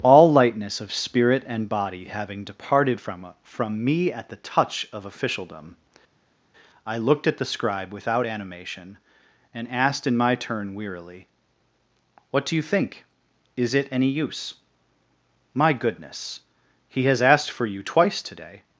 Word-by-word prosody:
All 145 +6 +11
lightness 115 -7 +3
of 105 -1 -11
spirit 125 +3 +2
and 110 -3 -5
body 95 -4 -4
having 100 -1 -8
departed 125 +6 +1
from 90 -2 -11 0.2
from 110 -2 -5
me 160 +7 +1
at - - -11
the - - -13
touch - - -1
of - - -11
officialdom, - - -6 1.1
I 110 +1 -5
looked 150 +7 +2
at 155 - +2
the 135 - -2
scribe 100 -7 -3
without 115 +4 -1
animation 95 -3 -9 0.6
and 115 0 -7
asked 140 +3 +1
in 125 -3 +2
my 120 +1 +3
turn 105 -5 -6
wearily: 90 -3 -11 1.0
"What 140 +1 0
do 165 - -2
you 160 - +2
think? 195 +6 -2 0.5
Is 125 0 -1
it 140 0 +2
any 130 0 +2
use?" 140 0 -3 1.0
"My - - +4
goodness! - - -6 0.5
He 130 0 -1
has 130 -2 +4
asked 150 +2 +7
for 120 - -3
you 100 -2 -7
twice - - +3
today." - - -15
120 Hz, 145 wpm, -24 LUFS, 100-135 Hz, 1.1 s, All